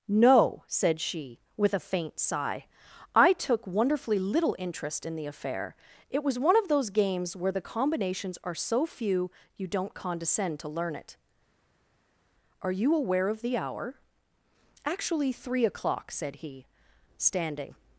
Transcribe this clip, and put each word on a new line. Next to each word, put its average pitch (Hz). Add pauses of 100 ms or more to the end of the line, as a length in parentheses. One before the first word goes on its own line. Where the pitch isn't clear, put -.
"No," 214
said 165
she, 135 (160)
with 202
a 180
faint 170
sigh; 143 (480)
"I 285
took -
wonderfully 220
little 220
interest 170
in 165
the 156
affair. 107 (340)
It 277
was 254
one 330
of 415
those 277
games 185
where 185
the 185
combinations 214
are 170
so 262
few 185 (280)
you 190
don't 190
condescend 170
to 160
learn 165
it. - (1400)
Are 185
you 214
aware 190
of 220
the 247
hour?" 156 (880)
"Actually 302
three 247
o'clock," -
said 143
he, 135 (500)
standing 156 (240)